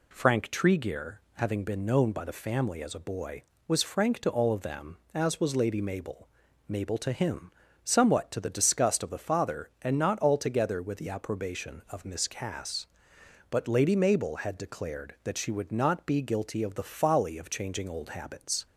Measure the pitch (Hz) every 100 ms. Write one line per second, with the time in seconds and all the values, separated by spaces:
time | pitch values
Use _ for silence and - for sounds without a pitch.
0 | _ - 131 117 - - 175 185 98 73
1 | 80 104 _ - 113 104 98 98 101 135
2 | 120 95 82 - 110 120 120 82 73 82
3 | 82 92 73 71 _ _ - 160 - -
4 | 226 233 - 120 117 107 87 73 76 85
5 | _ 160 160 156 156 131 117 107 101 95
6 | 78 67 - _ _ _ - 104 98 110
7 | - 120 180 117 87 _ _ _ - -
8 | 240 143 - - 92 95 - - 117 -
9 | 90 87 - 165 143 78 - _ 127 139
10 | 160 214 147 143 143 123 110 92 92 98
11 | 104 95 - 98 95 90 - 73 - 98
12 | 98 85 - - 117 71 - - - _
13 | _ - - - _ 123 - 120 151 196
14 | 185 202 85 76 104 98 98 - 87 71
15 | 71 - 107 - - 104 98 110 139 -
16 | - 143 127 110 107 110 107 - - -
17 | 156 156 90 80 - - 95 92 95 82
18 | 73 87 76 - - - -